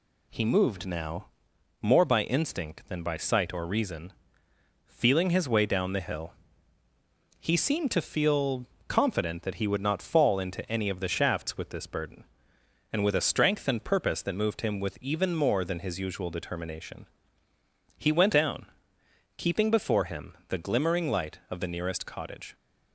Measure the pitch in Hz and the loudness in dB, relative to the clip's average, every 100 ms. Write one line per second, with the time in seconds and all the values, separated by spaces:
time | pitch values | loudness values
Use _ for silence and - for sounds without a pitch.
0 | _ _ _ - 110 175 165 95 90 87 | _ _ _ -2 2 4 4 0 -4 -4
1 | 78 85 - _ _ _ _ _ 107 139 | -2 -6 -10 _ _ _ _ _ 4 4
2 | 165 117 - 139 160 - 78 - - 87 | 6 2 2 0 0 -4 -6 -10 -8 -4
3 | 85 80 - 110 87 90 85 107 101 82 | -4 -4 0 2 2 -4 -2 -2 -2 -6
4 | 90 - _ _ _ _ _ _ _ - | -12 -16 _ _ _ _ _ _ _ 0
5 | 120 143 185 180 147 110 104 95 92 98 | 4 4 4 2 2 2 4 2 0 -2
6 | 90 80 80 - _ _ _ _ _ _ | -4 -8 -8 -14 _ _ _ _ _ _
7 | _ _ _ _ - 165 - 311 277 180 | _ _ _ _ 0 0 2 0 0 -2
8 | - 156 151 147 139 131 123 _ _ - | -2 0 2 2 0 -2 -8 _ _ 2
9 | 285 113 87 85 - - 104 101 104 98 | 2 0 -2 -4 -6 -2 0 2 0 0
10 | - 165 135 98 92 101 - 113 101 92 | 2 4 4 2 -2 -6 -4 -2 0 -2
11 | 92 - 139 95 - - 87 85 - 82 | -2 0 2 2 -2 -8 -6 -8 -6 -6
12 | 78 - - _ _ _ _ _ _ 107 | -6 -12 -20 _ _ _ _ _ _ 0
13 | 101 95 - - 151 208 - 117 - 196 | 2 2 2 4 2 2 -2 -4 0 0
14 | - 80 - 92 107 - 110 101 98 - | 2 -2 -4 -2 -2 -2 -4 -2 -4 -4
15 | 131 156 185 170 143 101 90 87 95 90 | -6 -2 0 2 2 2 0 -2 -4 -4
16 | 95 - 87 82 - 85 82 80 - - | -4 -4 -4 -4 -6 -6 -6 -8 -12 -14
17 | - _ _ _ _ _ _ _ _ _ | -18 _ _ _ _ _ _ _ _ _
18 | 151 156 202 156 151 78 - _ _ _ | 0 4 4 4 2 -6 -12 _ _ _
19 | _ _ _ - 170 175 220 220 - 107 | _ _ _ -4 -2 2 2 2 2 2
20 | 90 78 82 - _ 90 90 117 160 175 | 2 -6 -10 -18 _ -4 0 0 2 0
21 | 160 98 80 - _ 92 90 87 90 92 | 0 0 -2 -10 _ -6 -4 -2 -4 -4
22 | - - 82 - - - _ _ _ | -8 -10 -10 -10 -16 -20 _ _ _